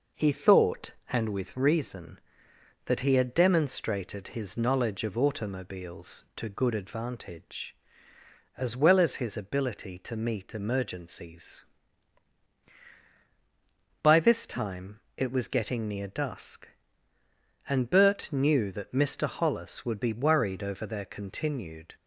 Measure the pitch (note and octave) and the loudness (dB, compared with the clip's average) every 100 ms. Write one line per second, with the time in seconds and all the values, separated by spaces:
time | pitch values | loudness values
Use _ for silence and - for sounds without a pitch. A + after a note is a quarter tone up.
0 | _ _ D3+ C#3+ - F#3 F#2+ - - - | _ _ 0 4 6 8 6 -2 -12 -18
1 | - B2 A2 G2+ F#2 - C#3 E3 B2+ F#2 | -4 -2 0 -2 -4 0 2 2 -2 -8
2 | E2 F2+ _ _ _ _ _ _ - B2 | -14 -18 _ _ _ _ _ _ -2 0
3 | C3+ C3 B2+ C#3 F3+ F3 C#3+ - - G2+ | 4 4 4 4 4 4 2 -4 -4 -4
4 | F2+ G2+ F#2 A#2 G2+ - A#2 C3 A#2 G2 | -4 -10 -8 -8 -4 0 2 2 0 -2
5 | G#2+ G2+ C#3+ - G#2 F#2+ F2+ F#2+ F2+ F2+ | -4 0 0 0 -6 -6 -8 -8 -8 -10
6 | - - _ - A2 G2 B2+ G#2+ F#2+ A2+ | -8 -10 _ -8 -8 -2 0 0 -4 -6
7 | A#2+ B2 - E2 _ - - _ _ _ | -6 -8 -10 -12 _ -12 -12 _ _ _
8 | - - - - _ - B2+ B2 D3+ F#3+ | -20 -20 -20 -20 _ -6 -4 4 6 6
9 | E3+ - A#2 - G2 C#3 C3 - - F2+ | 4 0 -4 -4 -4 -2 -2 -4 -10 -10
10 | - A2 A#2 G#2+ - A2 G#2 C3 A#2+ F2+ | -8 -4 -2 -4 -6 -6 -2 -2 -2 -8
11 | E2+ - E2+ E2 - - _ _ _ _ | -10 -12 -12 -14 -16 -18 _ _ _ _
12 | _ _ _ _ _ _ _ - - - | _ _ _ _ _ _ _ -20 -20 -20
13 | _ _ _ _ _ _ _ _ _ _ | _ _ _ _ _ _ _ _ _ _
14 | D3+ D#3+ F#3+ A3+ - C3+ G#2+ F#2 F#2+ G#2 | 6 6 6 4 0 -4 -4 -4 -10 -14
15 | _ - B2+ B2+ A#2 B2 G#2+ A#2+ A2 G2+ | _ -4 0 0 0 -2 0 -2 -2 -4
16 | G2+ - C3+ - - - - _ _ _ | -4 -4 -6 -6 -12 -16 -20 _ _ _
17 | _ _ _ _ _ _ - C3+ A#2+ F#3 | _ _ _ _ _ _ -2 0 4 6
18 | G3 G3 - C#3 C#3+ D3 G2+ F#2+ G2 B2+ | 6 4 -4 0 4 4 2 -4 -2 0
19 | C#3+ - C#3+ - D#3+ G2+ F2 - A#2+ G#2+ | 0 0 -4 0 0 0 -6 -6 -4 -2
20 | B2 A2 C#3+ D#3 G#2 F#2 G2+ F#2+ G2+ G#2 | -2 0 2 2 0 -2 -6 -4 -6 -6
21 | G2 - G2+ - D#3 C#3+ E2+ D#2+ D#2+ - | -8 -8 -8 -4 -4 -4 -8 -10 -16 -20